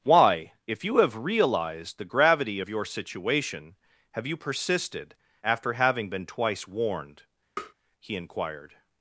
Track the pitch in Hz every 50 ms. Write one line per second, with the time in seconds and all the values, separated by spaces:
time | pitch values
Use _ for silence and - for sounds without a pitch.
0 | _ 127 160 175 139 104 90 82 80 - _ _ _ - 110 - - 202 247 254
1 | 196 135 107 113 120 170 226 226 185 135 107 85 82 80 80 82 85 - - -
2 | 104 87 - 127 147 165 165 147 135 110 101 98 92 101 107 107 104 - - 110
3 | 95 - - 101 87 110 139 151 135 - - 76 76 80 92 _ _ _ _ _
4 | _ _ _ 117 113 139 165 160 - 147 135 - - - 180 175 - - - 82
5 | 73 _ - _ _ _ _ _ - 110 117 - - 123 117 120 127 131 123 120
6 | 107 92 95 95 92 - - - 117 110 101 - - 95 92 110 117 107 95 80
7 | 71 71 73 - _ _ _ _ _ _ _ - - - _ _ _ _ _ _
8 | - - 107 92 85 80 - 107 87 80 78 73 73 73 _ _ _ _ _ _